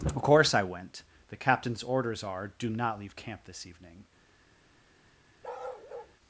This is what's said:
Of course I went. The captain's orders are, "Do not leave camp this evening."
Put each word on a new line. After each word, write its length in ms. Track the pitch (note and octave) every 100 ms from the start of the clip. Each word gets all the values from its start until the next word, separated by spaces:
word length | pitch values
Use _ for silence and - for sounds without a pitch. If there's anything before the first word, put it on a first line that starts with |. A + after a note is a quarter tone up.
Of 100 | -
course 400 | C3 C#3 D3+ D3+
I 80 | A2+
went. 400 | F#2+ F2+ F2+ - - - -
The 60 |
captain's 480 | G#2 C3+ B2 B2+ A#2
orders 400 | A#2+ C3 A#2 A2
are, 300 | G2+ F#2 G2+ -
"Do 140 | A#2+
not 260 | A2 A#2+ G#2
leave 160 | G2+
camp 300 | - - G#2+
this 220 | - F2+ F2+
evening." 380 | F2+ F2 F2 - _ _ _ _ _ _ _ _ _ _ _ _ _ B4 B4 B4 A#4 B4 A#4+ A4 _